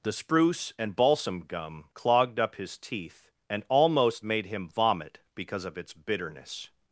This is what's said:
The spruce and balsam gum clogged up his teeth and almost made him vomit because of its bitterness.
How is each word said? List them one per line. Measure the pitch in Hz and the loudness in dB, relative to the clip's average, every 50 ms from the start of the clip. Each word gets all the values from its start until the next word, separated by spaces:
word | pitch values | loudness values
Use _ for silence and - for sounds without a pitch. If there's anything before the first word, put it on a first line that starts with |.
| - | -4
The | 107 | -6
spruce | 104 - - - 160 160 165 170 175 - - - - - | -6 -6 -2 2 4 4 4 4 2 -2 -8 -10 -6 -6
and | 110 107 90 | -6 -6 2
balsam | - 123 139 151 - - 110 92 90 | 4 4 4 4 2 0 -6 -6 -6
gum | 80 76 90 85 80 80 80 78 76 _ | -8 -8 -8 -8 -8 -10 -12 -16 -18 _
clogged | _ - - 120 120 120 127 123 113 117 | _ -4 2 4 6 6 4 2 0 -2
up | 113 104 - | -2 -2 -2
his | - 98 90 - - | -10 -12 -12 -12 -16
teeth | - - 123 101 85 78 - - _ _ _ _ _ _ | -12 -10 -10 -10 -10 -12 -16 -20 _ _ _ _ _ _
and | 104 104 - _ | -6 -6 -2 _
almost | 131 139 156 165 160 139 123 117 113 - | 4 4 6 6 4 4 4 2 2 -2
made | - 107 110 110 101 | -4 -2 -2 -2 -2
him | 92 107 101 92 | -4 -8 -8 -8
vomit | 80 _ 113 113 113 101 85 78 76 - - _ _ _ | -6 _ 2 2 2 2 0 -4 -12 -16 -20 _ _ _
because | - 92 - 104 98 90 | -12 -10 -6 -6 -6 -6
of | 90 80 | -8 -10
its | 90 82 - | -10 -14 -14
bitterness. | - 85 78 - 107 92 90 80 78 69 65 - - - - - _ _ _ _ | -18 -14 _ -4 -4 -4 -4 -8 -10 -14 -16 -14 -14 -14 -14 -16 _ _ _ _